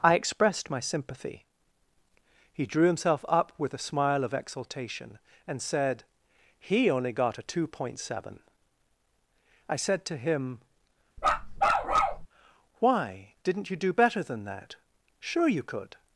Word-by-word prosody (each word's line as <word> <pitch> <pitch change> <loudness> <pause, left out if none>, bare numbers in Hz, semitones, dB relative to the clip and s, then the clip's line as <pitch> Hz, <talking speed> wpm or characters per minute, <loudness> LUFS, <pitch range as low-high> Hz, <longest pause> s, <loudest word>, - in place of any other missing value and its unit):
I 170 0 +9
expressed 210 -1 +2
my 135 - -2
sympathy. 135 0 -6 1.1
He - - -3
drew 160 +2 +5
himself 165 -3 +2
up 170 +1 +4
with 140 -4 -3
a 140 - -8
smile 140 -2 +1
of 125 - -4
exultation, - - -7 0.3
and 135 -4 -6
said: 135 -7 -1 0.5
"He 210 +5 +3
only 125 -1 +1
got 120 -2 0
a - - -11
two 170 -3 -2
point - - -8
seven. - - -8 1.3
I - - 0
said 195 -2 0
to 165 - -5
him,', 130 -4 -2 2.2
why 95 +2 +2
didn't 190 +1 -2
you - - -1
do 185 +1 0
better 235 -2 +5
than 120 -10 -7
that? 100 -1 -11 0.4
sure 340 -2 +2
you - - +1
could.' - - -9
150 Hz, 135 wpm, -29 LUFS, 130-185 Hz, 2.2 s, I